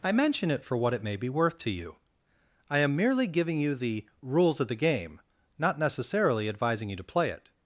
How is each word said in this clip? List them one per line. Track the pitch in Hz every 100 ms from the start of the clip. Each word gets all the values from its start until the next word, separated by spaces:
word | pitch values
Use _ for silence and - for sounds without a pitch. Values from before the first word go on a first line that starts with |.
I | 185
mention | 220 294 285 180
it | 135
for | -
what | 123 120
it | 120
may | 107
be | 101 123
worth | 143 165 165
to | 113
you. | 90 82 - _ _ _ _ _ _ _
I | 143
am | 143
merely | 143 226 262 240
giving | 165 165 160
you | 147
the | 135 123 110 - _
"rules | 131 151 175 147
of | 123
the |
game," | 117 160 131 82 78 _ _ _ -
not | 165 147
necessarily | 151 - 117 202 190 110 107
advising | 104 117 110 107
you |
to | 92
play | 87 175 147
it. | 80 _ _